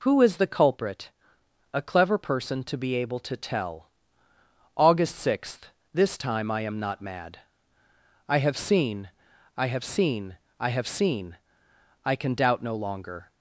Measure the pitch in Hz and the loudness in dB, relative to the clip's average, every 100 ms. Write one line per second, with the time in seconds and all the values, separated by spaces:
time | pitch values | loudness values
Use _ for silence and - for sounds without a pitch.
0 | 262 277 240 175 196 - 147 - 107 95 | 4 6 6 4 -2 4 4 4 -8 -8
1 | - _ _ _ _ _ _ 143 - 180 | -14 _ _ _ _ _ _ -8 0 2
2 | 185 214 - 131 - 131 127 131 127 123 | 2 0 -2 -4 -2 -6 -6 -6 -2 -2
3 | 120 123 - 123 - 117 90 80 _ _ | -2 -6 -8 -10 -4 -4 -4 -8 _ _
4 | _ _ _ _ _ _ _ - 160 170 | _ _ _ _ _ _ _ 4 6 6
5 | 170 - 135 104 - - - _ _ 156 | 0 0 -2 -2 -4 -16 -20 _ _ 0
6 | 190 - 135 110 110 110 110 107 101 98 | 0 0 -4 -2 -2 -4 -4 -4 -4 -6
7 | 98 90 85 85 _ _ _ _ _ _ | -10 -12 -12 -18 _ _ _ _ _ _
8 | _ _ - 143 147 131 - 202 127 104 | _ _ 0 2 2 -2 2 2 2 -2
9 | 95 _ _ _ _ - 127 127 - - | -10 _ _ _ _ -4 -2 -2 -4 0
10 | 175 113 98 90 _ _ 123 123 117 - | 0 0 -8 -14 _ _ -2 -2 -4 -2
11 | 196 117 90 85 _ _ _ _ _ _ | 0 -2 -8 -16 _ _ _ _ _ _
12 | 135 135 139 123 127 123 117 110 101 98 | -4 -2 -2 2 2 2 -2 -4 -6 -6
13 | 92 90 - _ | -10 -14 -16 _